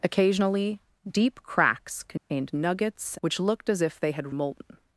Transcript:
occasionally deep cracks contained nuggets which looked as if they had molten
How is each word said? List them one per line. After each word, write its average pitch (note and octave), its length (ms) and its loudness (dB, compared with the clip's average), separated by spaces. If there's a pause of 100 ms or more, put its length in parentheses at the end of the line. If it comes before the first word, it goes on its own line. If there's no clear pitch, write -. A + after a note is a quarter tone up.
occasionally G3 760 2 (300)
deep A#3 340 0
cracks - 600 2
contained C#3 500 -6
nuggets F#3 680 -2
which - 180 -2
looked G#3 300 0
as G3 120 0
if D#3+ 200 0
they D3+ 100 0
had C#3 240 -8
molten C#3+ 460 -6 (200)